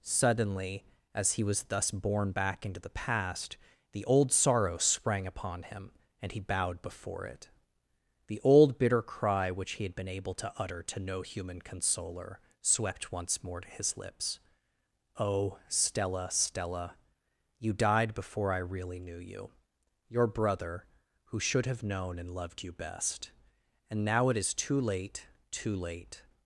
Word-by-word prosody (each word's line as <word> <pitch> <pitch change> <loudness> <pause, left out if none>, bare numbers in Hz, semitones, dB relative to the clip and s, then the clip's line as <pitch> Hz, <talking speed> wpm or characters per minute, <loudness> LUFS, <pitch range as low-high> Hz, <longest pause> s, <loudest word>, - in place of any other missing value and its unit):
Suddenly, 100 -6 +1 0.3
as - - +4
he 115 - -1
was 100 0 +1
thus 100 +1 +1
borne 100 0 -1
back 95 0 -2
into 95 -4 -7
the - - -13
past, - - -3 0.3
the 100 0 -8
old 130 +1 +6
sorrow 115 -12 +6
sprang 100 +2 +3
upon 90 -1 -8
him, 105 -3 -13 0.3
and - - -7
he - - -7
bowed 95 -3 -2
before - - -10
it. - - -14 0.8
The 105 -1 -7
old 140 -2 +9
bitter 120 -2 +5
cry 95 -4 0
which 95 +1 -5
he - - -7
had 95 -2 -6
been 95 - -7
able 95 0 -6
to - - -6
utter 90 -2 -6
to - - -6
no 95 -1 -5
human 90 -2 -10
consoler - - -2 0.2
swept - - +2
once 90 0 -2
more 90 -2 -8
to 95 - -16
his - - -2
lips: - - -4 0.8
"Oh, 100 -1 -1
Stella, 95 -2 +1
Stella, 85 -1 0 0.6
you 110 -1 -1
died 110 +1 +3
before 105 -4 -3
I 95 - +1
really 90 0 -7
knew 85 -1 -12
you; 90 - -13 0.6
your 120 0 +3
brother, 100 -6 -2 0.4
who - - -6
should 130 -1 +2
have 130 -3 -4
known 95 -3 -4
and 85 +1 -10
loved 90 +1 -8
you 90 - -10
best! 85 - -4 0.6
And 105 -1 -2
now 120 +4 +4
it 125 - +2
is 100 - +1
too 140 -1 +1
late, 100 -4 -4 0.2
too 105 - -3
late." 85 -2 -9
95 Hz, 160 wpm, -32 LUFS, 90-110 Hz, 0.8 s, old